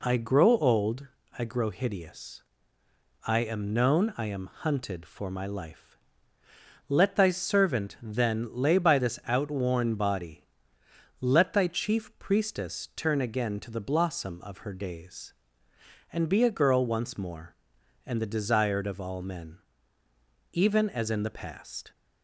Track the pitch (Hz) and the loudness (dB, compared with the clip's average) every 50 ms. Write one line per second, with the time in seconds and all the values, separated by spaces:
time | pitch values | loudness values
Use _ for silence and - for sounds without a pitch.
0 | - 123 127 120 117 113 131 139 170 220 247 208 156 131 113 107 101 107 117 131 | 0 0 0 0 0 2 4 6 6 6 6 6 4 4 4 4 2 0 -2 -4
1 | 139 - _ _ _ _ - - 120 113 110 120 113 107 92 - 131 117 104 90 | -10 -16 _ _ _ _ -6 -6 -6 -4 -2 -2 -2 -2 -2 -2 -4 -4 -4 -6
2 | 82 80 - - - - - - _ _ _ _ _ _ _ _ _ _ _ _ | -10 -12 -14 -16 -16 -16 -18 -20 _ _ _ _ _ _ _ _ _ _ _ _
3 | _ _ _ _ - 113 110 117 117 107 110 104 101 101 107 117 123 131 147 170 | _ _ _ _ -2 0 0 0 0 0 -2 -4 -2 0 2 2 4 4 4 4
4 | 208 226 - - 113 107 101 95 95 92 - - - 160 147 131 - - 95 85 | 2 0 -2 -4 -4 -4 -4 -6 -6 -10 -12 -6 -2 -2 -2 -2 -2 -6 -8 -8
5 | 85 - - - 107 92 95 95 95 98 101 101 85 78 78 - _ _ _ _ | -8 -16 -10 -8 -6 -4 -4 -4 -4 -4 -6 -6 -8 -10 -12 -18 _ _ _ _
6 | _ _ _ _ _ _ _ _ _ _ - - - - - - _ _ 139 147 | _ _ _ _ _ _ _ _ _ _ -20 -20 -20 -20 -20 -20 _ _ 4 4
7 | 190 196 - - 190 185 180 - - - - 202 196 175 139 110 101 98 - - | 4 4 4 2 2 2 2 -2 -6 0 2 2 4 4 2 -2 -2 -4 -8 -12
8 | 120 110 104 117 123 117 110 110 117 113 - 123 131 147 175 190 170 175 147 135 | -12 -4 0 2 2 2 2 0 -2 -4 -2 0 2 2 2 4 4 4 4 4
9 | 127 117 - - - - 120 135 147 147 151 135 127 127 127 123 120 117 113 101 | 2 0 -2 -4 -4 0 0 0 0 0 -2 0 0 2 2 2 2 0 0 0
10 | 104 101 101 95 90 82 78 - _ _ _ _ _ _ _ _ _ _ - - | 0 0 0 -2 -4 -8 -12 -16 _ _ _ _ _ _ _ _ _ _ -20 -20
11 | - _ _ _ 131 123 131 160 185 - - 208 185 170 - - - - 214 226 | -20 _ _ _ 0 4 4 4 4 4 2 0 0 2 -2 -4 -2 0 -2 -2
12 | 214 - _ _ - - 196 220 208 - - - 95 85 - - - - _ - | -2 -6 _ _ -2 2 2 2 2 -2 -6 -6 -6 -6 -8 -10 -12 -12 _ -4
13 | - 160 151 143 131 117 110 127 120 110 104 101 - - 107 - 101 131 143 160 | -2 0 0 0 0 -2 -2 -2 -2 -2 -4 -4 -6 -6 -6 -6 -4 0 0 0
14 | 175 165 - - - 95 85 90 - 98 95 - - 107 95 92 101 92 85 82 | 0 0 -2 -6 -8 -8 -8 -8 -10 -12 -14 -10 -10 -10 -6 -6 -6 -6 -6 -8
15 | 82 80 - - - - _ _ _ _ _ _ _ _ _ _ - - - - | -12 -16 -16 -18 -18 -18 _ _ _ _ _ _ _ _ _ _ -20 -20 -20 -20
16 | _ _ - 170 165 156 185 214 240 240 - - 143 135 131 127 127 120 113 113 | _ _ -2 -2 0 2 4 4 2 2 2 2 4 4 4 4 2 0 0 -2
17 | 120 - - - 95 87 85 80 80 - _ _ _ _ _ _ _ _ _ _ | -2 -4 -6 -6 -6 -6 -6 -10 -12 -16 _ _ _ _ _ _ _ _ _ _
18 | _ - 123 113 110 101 107 110 104 101 117 107 107 104 101 101 98 101 92 95 | _ -4 -2 -2 -2 -2 -2 -4 0 2 4 4 4 4 2 0 0 -2 -4 -4
19 | 95 92 92 92 90 95 95 87 82 80 82 - _ _ _ _ _ _ _ _ | -6 -6 -6 -4 -4 -6 -6 -8 -10 -12 -14 -18 _ _ _ _ _ _ _ _
20 | _ _ _ _ _ _ _ _ _ _ - 170 185 208 196 214 214 196 - 123 | _ _ _ _ _ _ _ _ _ _ -2 0 2 2 2 2 0 0 -2 -2
21 | 113 107 110 104 104 107 - - - 82 - - - - - - - - _ _ | -2 0 0 0 -2 -4 -4 -6 -10 -10 -10 -12 -16 -14 -16 -16 -16 -16 _ _
22 | _ _ _ _ | _ _ _ _